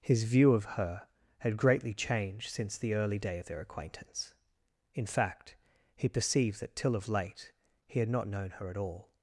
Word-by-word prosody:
His 120 -5 +4
view 130 +4 +8
of 110 -2 +2
her 90 -5 -5 0.3
had 110 -2 -1
greatly 125 -2 +4
changed 105 0 -2
since 110 -2 -4
the 110 -1 -1
early 105 -1 0
day 90 -3 -4
of 90 - -10
their - - -7
acquaintance; - - -9 0.6
in - - -3
fact, - - -1 0.4
he - - 0
perceived 110 -7 +2
that - - -10
till 130 -4 +1
of 100 0 -4
late 100 -4 -3 0.3
he - - -3
had 115 -1 +2
not 120 -2 0
known 100 -2 -5
her 95 0 -9
at 90 - -9
all. 95 -4 -6
105 Hz, 190 wpm, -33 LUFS, 100-115 Hz, 0.6 s, view